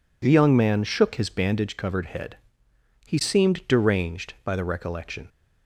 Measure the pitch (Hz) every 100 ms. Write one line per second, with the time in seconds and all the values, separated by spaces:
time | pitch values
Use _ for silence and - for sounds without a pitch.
0 | _ _ 135 151 151 127 110 104 104 -
1 | 208 - 107 - 95 107 104 - 98 92
2 | 80 - - - _ _ _ _ _ _
3 | _ 151 - 202 190 180 - 127 107 95
4 | 87 85 - - - 92 87 87 85 85
5 | - - - _ _ _